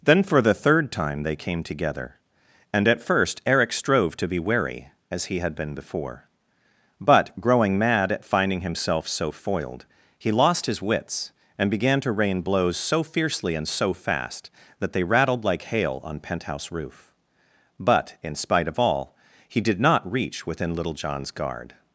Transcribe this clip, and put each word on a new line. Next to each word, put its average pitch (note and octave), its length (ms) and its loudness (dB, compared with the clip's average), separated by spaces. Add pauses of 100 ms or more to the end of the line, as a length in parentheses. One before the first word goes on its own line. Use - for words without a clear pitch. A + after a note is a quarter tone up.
Then F3 200 6
for D#3+ 180 4
the G#2+ 140 6
third D3+ 360 2
time D2 300 -4
they D#2 140 -2
came E2+ 260 -6
together, D2 560 -6 (560)
and G2+ 140 4
at A#2 160 4
first C#3 420 0
Eric B2+ 280 2
strove A2+ 440 2
to F2+ 120 -4
be F2+ 100 -2
wary, D#2+ 520 -2 (200)
as F#2 140 -6
he F2+ 160 -4
had E2+ 160 -4
been D2+ 180 -6
before; C#2 540 -10 (720)
but, G#2 300 6 (100)
growing A2+ 360 4
mad G#2+ 360 2
at - 120 -6
finding F#2+ 360 0
himself E2 480 -2
so D#2 240 -4
foiled, C#2+ 540 -6 (300)
he A2 140 -2
lost C#3+ 360 2
his G2 140 -4
wits - 520 -4 (260)
and G2+ 100 2
began A#2+ 300 2
to C3 140 -2
rain G2 300 0
blows F2+ 340 2
so - 260 -2
fiercely D3+ 520 -2
and D#2 120 -4
so G2 260 -2
fast - 580 -6 (280)
that F#2+ 140 -4
they F#2+ 100 0
rattled B2 400 2
like F#2+ 200 -2
hail D#2+ 420 -2
on D2+ 160 -8
penthouse - 500 -8
roof; D#2 420 -10 (680)
but, F#2+ 420 2
in D#2 140 -6
spite E2+ 320 0
of D#2+ 100 -4
all, E2+ 380 0 (320)
he - 120 -2
did G2+ 220 0
not C3 320 2
reach A2+ 340 -4
within E2+ 300 -4
Little E2 160 -4
John's C#2+ 400 -6
guard. B1 440 -8 (180)